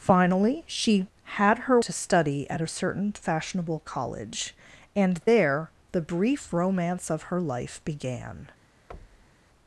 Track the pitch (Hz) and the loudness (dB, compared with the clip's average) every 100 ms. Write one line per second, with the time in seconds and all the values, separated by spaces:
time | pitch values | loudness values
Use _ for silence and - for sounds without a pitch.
0 | - 180 180 185 214 311 - - - 202 | 4 4 6 4 2 0 -6 -2 2 2
1 | 185 _ - - 208 233 254 247 226 - | 0 _ -10 2 2 2 4 4 4 -6
2 | - 180 151 143 135 139 160 - 185 - | 2 4 4 -2 -4 -4 -4 -4 -4 -2
3 | 208 - - 160 - 185 165 156 - 143 | -4 -4 -4 -4 -2 -6 -4 -6 -6 -6
4 | 123 - 160 - - - - - - 208 | -6 -8 -10 -10 -10 -12 -20 -20 -6 0
5 | 190 175 - 233 151 139 160 _ _ 185 | 2 2 4 4 4 0 -4 _ _ -4
6 | 151 175 220 285 - 170 180 190 170 180 | -2 0 0 0 -2 -2 0 0 -2 -4
7 | - 156 - 180 165 120 135 - - 147 | -4 -6 -2 -4 -2 -4 -8 -10 -10 -6
8 | 131 120 117 82 - _ _ _ _ - | -8 -8 -10 -14 -18 _ _ _ _ -20
9 | - _ _ _ _ _ | -20 _ _ _ _ _